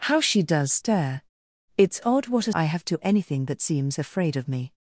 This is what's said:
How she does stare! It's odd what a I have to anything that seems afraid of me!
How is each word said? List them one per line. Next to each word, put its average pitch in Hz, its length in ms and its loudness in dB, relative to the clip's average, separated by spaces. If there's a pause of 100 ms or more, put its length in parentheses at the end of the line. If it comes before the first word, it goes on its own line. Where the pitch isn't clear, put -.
How 302 140 4
she 220 220 2
does 151 320 0
stare! 147 520 -2 (540)
It's 196 280 4
odd 254 240 0
what 240 180 0
a 214 60 -2
I 170 120 0
have 160 200 -2
to 165 160 -2
anything 180 460 0
that 143 160 -6
seems 139 360 -2
afraid 160 380 -2
of 131 100 -4
me! 131 260 -6 (160)